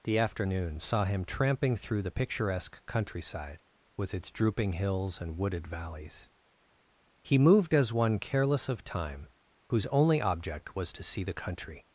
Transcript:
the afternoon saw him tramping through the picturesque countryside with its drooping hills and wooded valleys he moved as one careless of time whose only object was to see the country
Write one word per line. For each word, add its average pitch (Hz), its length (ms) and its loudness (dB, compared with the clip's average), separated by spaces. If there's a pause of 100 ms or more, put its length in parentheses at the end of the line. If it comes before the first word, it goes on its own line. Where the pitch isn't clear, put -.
the 110 140 2
afternoon 95 600 0
saw 104 260 0
him 95 200 0
tramping 135 500 0
through 107 260 -2
the 92 100 -4
picturesque - 760 -4
countryside 82 760 -6 (360)
with 98 160 -2
its 92 180 -6
drooping 110 420 0
hills 95 480 -2
and 82 160 -6
wooded 90 300 -2
valleys 80 640 -10 (920)
he - 160 4
moved 170 360 8
as 127 200 4
one 113 260 2
careless 139 500 0
of 120 140 -4
time 73 440 -6 (420)
whose 110 180 2
only 151 340 4
object 82 540 -4
was 92 180 -4
to - 120 -10
see - 200 -2
the 87 120 -2
country - 500 -8 (100)